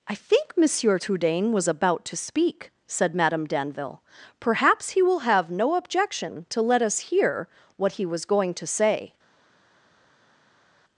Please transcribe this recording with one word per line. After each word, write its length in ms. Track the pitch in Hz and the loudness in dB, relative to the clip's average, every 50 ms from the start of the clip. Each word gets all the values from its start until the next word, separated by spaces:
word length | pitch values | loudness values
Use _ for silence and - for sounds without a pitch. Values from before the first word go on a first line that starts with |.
| _ | _
"I 80 | - 214 | -8 -10
think 420 | - _ _ 403 554 622 - - | -10 _ _ 2 2 2 0 0
Monsieur 400 | 359 320 294 - - - 220 196 | 2 2 2 2 2 2 2 2
Trudaine 560 | 175 - - 196 175 170 160 165 175 202 226 | 2 0 -2 -2 0 0 0 0 0 0 0
was 160 | 226 196 170 | 0 0 0
about 380 | 175 160 147 196 185 170 - _ | 0 0 2 2 0 0 0 _
to 100 | - - | -10 -10
speak," 560 | - - - _ 302 339 339 - _ - - _ _ _ | -10 -12 -6 _ 0 0 0 -2 _ -20 -20 _ _ _
said 260 | - - - 190 170 156 | -12 -2 -2 -2 0 2
Madame 300 | 180 165 156 165 160 156 | 2 2 2 2 -2 -4
Danville. 580 | 147 165 147 139 147 135 147 143 131 - - _ _ - - - - _ _ | -2 -2 -2 -2 -4 -6 -8 -8 -10 -10 -16 _ _ -20 -20 -20 -20 _ _
"Perhaps 520 | - 240 220 - 254 311 427 - - - | -2 -2 0 2 2 2 2 2 -4 -4
he 120 | - 381 370 | 0 2 2
will 240 | 359 370 330 233 | 4 2 0 2
have 240 | 240 214 190 170 160 | 2 2 2 2 0
no 240 | 175 180 220 269 349 | -2 -2 0 0 0
objection 720 | 359 349 - - 349 415 392 - - 185 165 - 147 170 _ | -2 -2 -2 -2 -2 -2 -2 -4 -8 -8 -8 -8 -12 -12 _
to 100 | - 240 | -4 -2
let 200 | 226 233 247 247 | 0 2 2 2
us 280 | 240 208 - - - - | 2 0 -2 -4 -6 0
hear 400 | 349 381 320 165 135 101 175 _ _ _ _ _ _ | 0 2 2 2 0 -2 -8 _ _ _ _ _ _
what 180 | - 190 196 - | -2 -2 -2 0
he 120 | - 196 | -2 -4
was 180 | 170 170 165 - | -2 -4 -6 -2
going 300 | - 208 202 196 180 170 | 0 0 2 2 0 -4
to 140 | - 170 | -6 -8
say." 460 | 156 - - 214 214 190 - - - _ _ _ _ _ _ _ _ _ _ _ _ _ _ _ _ _ _ _ _ _ _ _ _ _ _ _ _ _ _ _ _ _ _ _ _ _ | -8 -2 2 2 2 2 0 -6 -12 _ _ _ _ _ _ _ _ _ _ _ _ _ _ _ _ _ _ _ _ _ _ _ _ _ _ _ _ _ _ _ _ _ _ _ _ _